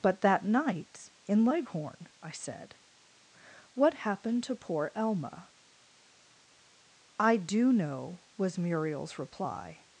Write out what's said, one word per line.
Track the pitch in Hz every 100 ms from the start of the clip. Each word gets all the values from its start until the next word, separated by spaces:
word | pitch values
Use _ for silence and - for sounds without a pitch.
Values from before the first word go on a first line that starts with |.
"But | 190 190
that | 196 190
night | 196 233 311 170 175 - - _ -
in | 208
Leghorn?" | 226 320 247 160 151 - 160 _
I | 160
said. | - - - - - _ _ _ _ _ - - - -
"What | - 294
happened | 285 214 196 226 240
to | 240
poor | 247 - 160 156
Elma?" | - 220 196 135 - - _ _ _ _ _ _ _ _ _ _ _ _ _ _ _ _ -
"I | 220 226
do | 165 208 247
know," | 240 151 135 131 175 _ -
was | 190 175
Muriel's | 175 165 156 143 156 -
reply. | 175 - 185 - 92 160 _ _